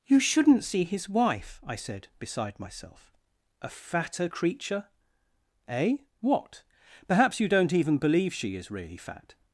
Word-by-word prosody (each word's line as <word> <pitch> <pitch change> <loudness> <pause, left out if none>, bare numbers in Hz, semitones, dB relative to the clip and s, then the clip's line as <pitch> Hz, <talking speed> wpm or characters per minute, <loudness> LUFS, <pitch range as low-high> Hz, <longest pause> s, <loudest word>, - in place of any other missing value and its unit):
"You 275 +1 +7
shouldn't 290 -1 +5
see 190 -3 -1
his 180 +1 -6
wife!" 215 - -1
I - - -7
said, 95 -1 -11
beside - - -7
myself. - - -16 0.5
"A - - -9
fatter 170 +1 -4
creature... 200 +3 -4 0.8
Eh? 265 +5 0 0.2
what? 265 +5 -2 0.4
Perhaps 255 -1 +4
you 215 - +2
don't 185 -2 +3
even 160 -4 +3
believe 165 +4 +2
she 100 -5 -5
is 90 +2 -12
really 90 -3 -11
fat?" - - -16
180 Hz, 145 wpm, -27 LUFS, 155-230 Hz, 0.8 s, You